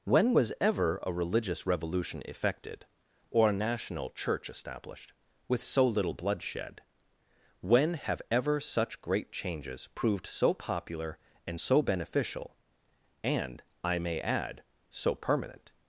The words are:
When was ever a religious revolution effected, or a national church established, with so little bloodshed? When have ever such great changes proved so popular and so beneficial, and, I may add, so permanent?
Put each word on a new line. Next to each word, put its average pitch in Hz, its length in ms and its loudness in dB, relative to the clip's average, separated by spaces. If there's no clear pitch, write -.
When 175 300 4
was 123 300 4
ever 95 440 2
a 92 80 -2
religious 90 540 0
revolution 85 580 -2
effected, - 600 -6
or 113 180 6
a 101 100 2
national 104 520 -4
church - 380 -4
established, - 640 -12
with 123 120 0
so - 240 2
little 101 280 2
bloodshed? 82 720 -6
When 135 360 4
have 92 260 -2
ever 139 300 2
such - 400 -2
great - 320 0
changes 76 640 -6
proved 104 300 2
so - 280 2
popular 82 680 -4
and 85 120 -4
so 139 220 4
beneficial, 104 760 0
and, 90 400 -2
I 87 160 0
may 85 200 -2
add, 87 440 -4
so - 240 0
permanent? - 560 -4